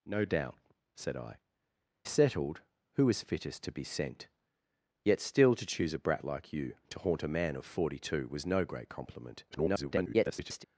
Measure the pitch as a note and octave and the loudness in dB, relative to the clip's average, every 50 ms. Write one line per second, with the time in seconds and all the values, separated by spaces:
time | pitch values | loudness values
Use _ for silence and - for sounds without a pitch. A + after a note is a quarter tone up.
0 | _ F#2+ G2+ G#2 G#2 F#2+ F#2+ D#2+ C#2 B1 - _ _ _ _ _ _ _ _ - | _ -2 0 0 2 2 2 0 0 -2 -8 _ _ _ _ _ _ _ _ -6
1 | - - B1+ B1+ A#1 A1 - - _ _ _ _ _ _ _ _ _ _ _ _ | -6 -4 -4 -4 -8 -10 -14 -18 _ _ _ _ _ _ _ _ _ _ _ _
2 | _ - - - D3 C3+ - E2 C#2+ D2 D2+ - _ _ _ _ _ _ _ - | _ 0 6 6 6 6 6 0 -2 -2 -4 -8 _ _ _ _ _ _ _ 4
3 | C#3 B2 G#2 - - - - D#2 - C#2+ - - - - - D2 C#2 - - - | 6 6 4 2 0 -4 -4 -4 -4 -8 -10 -8 -10 -8 -8 -8 -8 -6 -4 -4
4 | D2+ C2 - - - _ _ _ _ _ _ _ _ _ _ _ _ _ _ _ | -4 -4 -4 -12 -18 _ _ _ _ _ _ _ _ _ _ _ _ _ _ _
5 | _ G#2 G2+ - - - - C#3 C3+ B2+ A#2+ - G#2+ - - - F#2 D#2+ D#2 D2 | _ 4 4 4 2 -2 6 6 8 8 6 2 -2 -6 -2 0 0 0 -2 -2
6 | _ E2+ D2+ - B1 C#2+ C#2+ D2 - - - D2+ C#2 B1 - _ _ _ - - | _ 0 0 0 -2 -6 -6 -6 -8 -6 -6 -6 -4 -6 -8 _ _ _ -14 -4
7 | - F#2+ E2 D#2 - D2+ D#2 E2 F2 D#2+ C#2+ C2 - - - - E2+ D2+ C#2+ C#2 | 0 0 0 0 0 -2 0 0 0 -2 -2 -6 -10 -6 -2 -2 0 0 -2 -6
8 | - - E2 D2 C2 A#1+ C#2 D2+ D2+ F2 F#2+ F#2+ F2 C#2+ C2+ B1 A#1 _ - - | -6 -4 -4 -2 -4 -4 -8 -6 -2 0 0 0 0 -2 -4 -10 -10 _ -12 -12
9 | B1+ - - - A#1+ A#1+ A#1 - - _ - - D#2 F2+ G2 - C#2+ C#2 - F2+ | -12 -12 -12 -14 -14 -14 -14 -16 -18 _ -2 0 2 2 2 0 -2 -2 -2 -2
10 | F2+ - - - - - - - - - - - - _ _ | -2 4 4 4 4 4 0 -6 -8 -8 -10 -12 -14 _ _